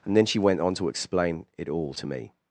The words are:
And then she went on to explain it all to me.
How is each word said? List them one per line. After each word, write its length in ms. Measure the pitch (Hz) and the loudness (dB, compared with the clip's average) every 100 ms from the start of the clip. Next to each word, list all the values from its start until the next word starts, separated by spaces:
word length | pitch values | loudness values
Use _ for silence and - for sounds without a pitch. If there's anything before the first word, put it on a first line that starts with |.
And 140 | - 104 | 4 4
then 80 | |
she 140 | 107 110 | 4 4
went 220 | 98 87 | 2 4
on 120 | 90 | 0
to 140 | 92 87 | 0 -4
explain 560 | - - 90 87 82 - - | -4 -4 0 0 -2 -10 -10
it 120 | 82 | -6
all 240 | 80 78 | -4 -4
to 140 | 67 | -6
me. 280 | 67 65 58 _ _ | -8 -8 -10 _ _